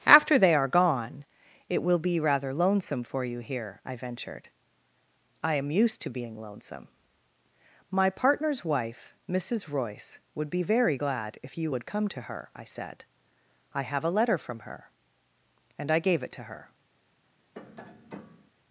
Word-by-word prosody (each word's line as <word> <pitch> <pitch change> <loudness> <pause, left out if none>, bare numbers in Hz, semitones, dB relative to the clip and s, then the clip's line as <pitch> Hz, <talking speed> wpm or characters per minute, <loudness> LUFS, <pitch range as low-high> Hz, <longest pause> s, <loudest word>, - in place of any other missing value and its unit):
"After 300 -1 +10
they 175 -4 +7
are 135 -2 +3
gone, 145 -5 +2 0.4
it - - 0
will 175 0 +3
be 175 +1 0
rather 140 -3 +1
lonesome 175 -5 +1
for 130 +2 -4
you 120 -1 -4
here," 115 -4 -7
I 130 - -6
ventured. 120 0 -9 0.9
"I 160 -1 +2
am 140 0 -1
used 215 +8 +4
to - - 0
being 120 -3 -8
lonesome." 105 -2 -8 1.0
"My 190 0 +4
partner's 280 - +1
wife, 125 -6 -3
Missus 185 +1 +1
Royce, 125 -7 -4
would 150 0 -4
be 180 +3 -1
very 215 - +3
glad 130 -6 -3
if 130 - -12
you 160 -3 -2
would 125 -3 -4
come 210 0 -1
to 125 -9 -9
her," - - -10
I - - -13
said. - - -5 0.7
"I 140 - -2
have 140 +3 -3
a 165 - +2
letter 215 +1 +3
from 120 -6 -10
her," - - -14 0.9
and 145 +1 -4
I 160 - +5
gave 170 -5 +2
it - - -8
to - - -8
her. - - -14
150 Hz, 155 wpm, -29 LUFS, 125-180 Hz, 1.0 s, After